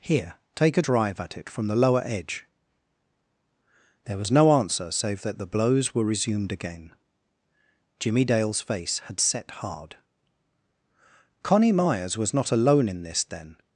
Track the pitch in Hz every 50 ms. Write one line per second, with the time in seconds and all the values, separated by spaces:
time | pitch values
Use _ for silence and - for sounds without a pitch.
0 | - - 165 127 87 85 - _ _ _ _ - 156 160 - 185 165 - 127 117
1 | 110 101 95 - 90 - - - - - - - 110 104 107 113 127 131 127 127
2 | - 117 117 95 82 - - - - _ _ _ _ _ _ _ _ _ _ _
3 | _ _ _ _ _ _ _ _ _ _ _ _ _ _ _ _ _ _ _ _
4 | _ - 101 98 104 98 123 147 156 156 151 135 107 87 - - 90 82 - -
5 | - 107 101 95 - 107 101 104 101 90 - 107 110 120 131 135 131 - - 117
6 | 110 107 110 104 - 113 107 104 101 90 98 87 - 87 85 85 80 80 _ _
7 | _ _ _ _ _ _ _ _ _ _ _ _ _ _ _ _ _ _ _ _
8 | - 110 110 127 131 123 120 110 110 107 104 - - - 113 92 85 - - -
9 | - - 101 - - - - 120 - - - - - 101 80 76 78 80 - _
10 | _ _ _ _ _ _ _ _ _ _ _ _ _ _ _ _ _ _ _ _
11 | _ _ _ _ _ _ _ _ - - 190 214 226 233 208 180 180 175 123 95
12 | 90 92 - 110 110 - - 139 123 - 123 117 117 139 147 147 127 104 92 87
13 | 87 82 85 - - _ - 85 80 80 80 _ _ _ _